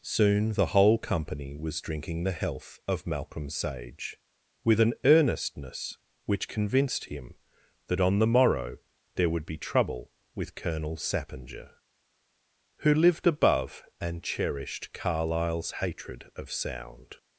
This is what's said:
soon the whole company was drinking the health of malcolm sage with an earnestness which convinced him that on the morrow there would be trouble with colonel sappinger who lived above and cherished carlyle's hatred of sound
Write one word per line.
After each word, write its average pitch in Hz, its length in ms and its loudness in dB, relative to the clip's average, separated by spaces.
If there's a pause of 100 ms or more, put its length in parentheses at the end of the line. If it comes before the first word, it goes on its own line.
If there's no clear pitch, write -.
soon 104 520 2
the 95 140 2
whole 98 300 6
company 73 580 -4
was 76 240 -4
drinking 82 440 -4
the 92 80 0
health 82 560 -6
of 92 180 -2
malcolm 73 460 -4
sage 62 680 -8 (460)
with 110 160 4
an 113 140 4 (120)
earnestness 127 920 2 (280)
which 101 220 -2
convinced 120 580 -2
him 65 300 -10 (520)
that 90 140 0
on 95 160 4
the 110 100 4
morrow 80 500 2 (380)
there 87 140 2
would 82 160 -2
be 80 120 -6
trouble 76 540 -2 (220)
with 90 220 -6
colonel 80 400 -4
sappinger 64 760 -8 (1080)
who 151 160 2
lived 165 320 4
above 87 580 2 (160)
and 85 220 -4
cherished - 720 -4
carlyle's 82 880 -2
hatred 82 560 -8
of 67 140 -10
sound 60 680 -10 (220)